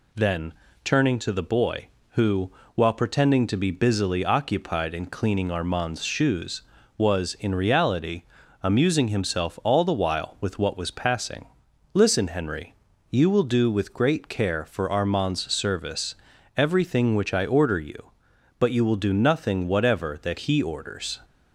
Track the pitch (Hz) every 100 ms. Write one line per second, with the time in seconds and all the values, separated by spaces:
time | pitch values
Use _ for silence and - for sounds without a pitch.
0 | _ 107 104 87 80 - - _ - 139
1 | 135 123 - 95 82 117 104 - - _
2 | _ - 110 98 92 - - - 113 110
3 | 117 - 143 135 117 98 95 85 123 107
4 | 98 90 87 127 143 101 - 82 82 85
5 | 87 - 110 98 92 85 87 87 82 80
6 | - - 151 90 87 - - - _ -
7 | 107 95 90 - 104 92 98 143 160 90
8 | 82 85 _ - - _ 95 110 180 156
9 | 117 104 92 92 85 - 107 143 175 135
10 | 82 78 - - 98 - 101 92 87 -
11 | 123 123 - - - _ _ _ _ 185
12 | 220 131 92 87 78 76 - _ _ _
13 | _ 117 170 202 139 123 120 101 98 -
14 | 123 156 - - 98 80 76 - 92 101
15 | 101 98 95 92 - - 104 90 78 -
16 | - - - - _ - 147 185 175 127
17 | 120 107 98 95 92 135 147 90 73 -
18 | - _ _ _ _ _ 120 120 113 107
19 | 101 98 127 165 - 95 90 98 120 101
20 | 82 73 87 85 - 147 82 76 - -
21 | - - - _ _